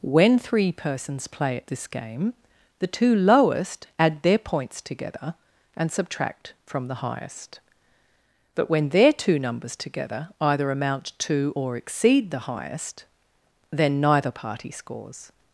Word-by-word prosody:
When 190 - +6
three 210 -6 +1
persons 140 -3 -6
play 135 -4 -3
at - - -10
this 130 -2 -7
game, 140 - -5 0.5
the 185 - -1
two 240 +5 +3
lowest 205 -2 +4
add 160 -2 +3
their 190 +5 +5
points 155 - -5
together, - - -9 0.4
and 165 0 -2
subtract 185 +1 -5
from 135 -3 -6
the 130 -3 -8
highest; - - -9 1.0
but - - -1
when 155 -3 +2
their 220 - +8
two 190 - +1
numbers 120 0 -6
together 155 - -8
either 145 -2 +2
amount 135 -1 -3
to 145 -2 0
or 130 -3 -4
exceed 225 - +3
the 135 - -6
highest, - - -8 0.7
then 145 -2 +2
neither 145 -3 +4
party - - -10
scores. - - -13
150 Hz, 140 wpm, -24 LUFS, 135-185 Hz, 1.0 s, their